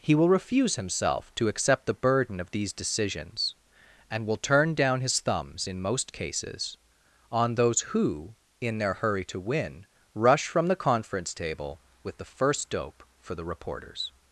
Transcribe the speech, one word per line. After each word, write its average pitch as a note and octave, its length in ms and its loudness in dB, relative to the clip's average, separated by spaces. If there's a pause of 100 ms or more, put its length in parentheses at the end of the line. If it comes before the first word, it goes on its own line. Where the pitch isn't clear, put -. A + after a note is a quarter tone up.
He D3+ 140 4
will E3 140 6
refuse A3 460 2
himself F2+ 600 -2
to A2+ 120 2
accept - 380 2
the A2+ 80 0
burden B2+ 460 0
of F2+ 120 -8
these G#2 220 -2
decisions, - 800 -4 (540)
and A2+ 160 -4
will G#2+ 120 0
turn D3 360 2
down C3+ 280 2
his B2+ 180 0
thumbs E2 480 -4
in F#2 160 -6
most A2 300 -2
cases - 680 -8 (520)
on A#2 240 2
those A#2 280 4
who, A2 520 -2 (260)
in A2+ 180 -4
their G2+ 160 0
hurry G2 320 0
to - 140 -8
win, F#2+ 460 -4 (280)
rush B2 340 6
from E3+ 200 2
the F#3 80 2
conference G#2+ 580 -2
table D2 460 -6 (220)
with - 180 -10
the - 80 -10
first - 440 0
dope D2+ 340 -6 (160)
for - 160 -8
the E2 80 -8
reporters. - 680 -8 (200)